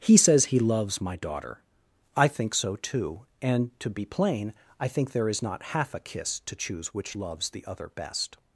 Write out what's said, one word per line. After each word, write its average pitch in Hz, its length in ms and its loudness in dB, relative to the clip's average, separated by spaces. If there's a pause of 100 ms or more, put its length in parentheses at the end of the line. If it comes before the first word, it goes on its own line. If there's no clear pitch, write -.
"He 220 140 10
says 151 280 8
he 131 120 0
loves 110 420 0
my 90 160 -4
daughter; 73 460 -8 (540)
I 143 120 6
think 117 280 -2
so 98 200 0
too. 98 520 -4 (120)
And, 123 300 2 (100)
to 120 100 -6
be 104 140 -6
plain, 110 500 -2 (260)
I 131 80 -2
think 135 240 -2
there 110 180 0
is 107 140 -2
not - 180 -4
half - 320 -2
a 85 60 -8
kiss - 480 -8
to - 80 -8
choose 85 320 -8
which - 280 -8
loves 87 360 -6
the 104 140 -12
other 90 240 -10
best." - 480 -8 (180)